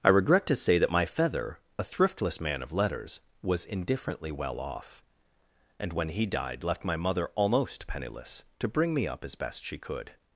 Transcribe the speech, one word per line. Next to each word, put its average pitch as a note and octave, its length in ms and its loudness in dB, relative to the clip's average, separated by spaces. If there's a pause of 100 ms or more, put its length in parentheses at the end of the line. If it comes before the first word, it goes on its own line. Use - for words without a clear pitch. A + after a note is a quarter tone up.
I - 60 8
regret G2+ 380 6
to D3 80 4
say F2 240 6
that D#2+ 100 4
my F2 160 2
feather, D#2+ 540 -2 (180)
a G2 60 -2
thriftless - 580 0
man D2 220 -2
of C#2+ 100 -10
letters, F2 460 -2 (240)
was F2+ 240 2
indifferently F#2 640 -4
well C2+ 280 -4
off, C2 440 -8 (720)
and F2+ 160 -4
when E2 160 0
he G#2 160 0
died C2 380 -4
left E2 200 -2
my E2+ 120 0
mother F2 400 0
almost A2 500 0
penniless, B1 600 -8 (140)
to - 80 0
bring D#3+ 280 2
me A#2 120 2
up B1+ 160 -6
as C#2 120 -8
best - 280 -8
she - 140 -8
could. B1+ 360 -8 (220)